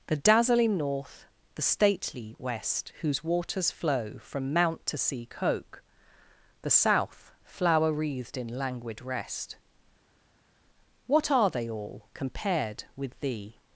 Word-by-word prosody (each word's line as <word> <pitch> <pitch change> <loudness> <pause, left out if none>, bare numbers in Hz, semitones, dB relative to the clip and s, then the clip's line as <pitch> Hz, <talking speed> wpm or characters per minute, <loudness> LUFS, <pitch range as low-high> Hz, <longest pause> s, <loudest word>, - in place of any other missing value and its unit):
The 155 - +1
dazzling 225 - +5
North, 140 -3 -5 0.3
the - - -8
stately 160 - +2
West, 120 -3 -2
Whose 145 -2 -1
waters 175 +2 0
flow 130 -9 -2
from 135 -1 -5
mount 170 0 +2
to 150 - 0
sea; 125 -3 -1
coke - - -3 0.8
The - - -3
South, - - +5
flower 160 -3 +2
wreathed 145 -5 -4
in 125 -2 -5
languid 120 -5 -5
rest, 130 0 -5 1.5
What 300 +3 +3
are 235 -8 +5
they 120 -5 -4
all, 105 -1 -8
compared 135 - -3
with 135 -2 -8
thee 115 -6 -5
140 Hz, 120 wpm, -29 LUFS, 125-175 Hz, 1.5 s, dazzling